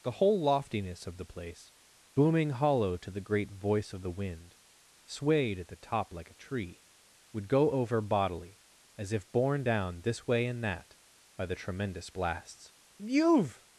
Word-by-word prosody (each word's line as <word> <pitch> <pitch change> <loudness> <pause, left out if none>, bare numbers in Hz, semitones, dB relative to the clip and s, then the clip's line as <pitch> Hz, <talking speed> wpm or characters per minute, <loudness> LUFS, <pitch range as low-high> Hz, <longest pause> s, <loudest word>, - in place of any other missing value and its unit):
The 125 - -2
whole 200 - +5
loftiness 135 - 0
of 90 -2 -11
the 90 - -10
place, 85 -1 -14 0.4
booming 155 +2 +5
hollow 130 -10 +2
to 100 - -12
the 100 +2 -7
great 105 +1 -1
voice 105 +1 -1
of 95 - -10
the 90 -1 -5
wind, 85 -2 -9 0.5
swayed 140 -9 +1
at 90 - -11
the - - -15
top - - -4
like - - -13
a - - -24
tree, 105 -10 -8 0.5
would 100 -3 -7
go 145 +3 +6
over 125 -4 +1
bodily, 95 -3 -1 0.4
as 105 -1 -8
if 105 -5 -3
borne 135 +2 +2
down 95 -8 0
this 115 +6 -3
way 120 -1 +3
and 120 -1 -5
that 90 -6 -5 0.4
by 95 - -5
the 90 - -3
tremendous 95 -2 -6
blasts. 85 -1 -6 0.2
"You've 250 - +4
105 Hz, 170 wpm, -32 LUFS, 90-135 Hz, 0.5 s, go